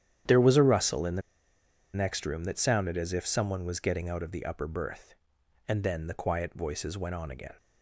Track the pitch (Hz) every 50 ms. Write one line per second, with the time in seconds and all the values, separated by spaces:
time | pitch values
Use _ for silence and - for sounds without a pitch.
0 | _ _ _ _ _ - 123 123 123 131 131 147 139 135 117 92 - - - 69
1 | 85 87 87 95 - _ _ _ _ _ _ _ _ _ _ _ _ _ - 98
2 | 98 92 - - - 78 73 82 85 95 - - - 131 120 104 95 87 85 87
3 | 85 85 92 90 - - - 123 107 101 98 92 87 87 87 - - 98 87 87
4 | 85 87 87 85 85 80 92 82 - - 82 - 73 78 80 87 78 58 - -
5 | - _ - _ _ _ _ _ _ _ _ _ _ - 107 104 98 98 87 80
6 | 80 82 87 - - 95 85 85 85 85 - - 85 76 73 - - 78 87 98
7 | 90 87 90 85 80 73 65 64 - - - _ _ _ _ _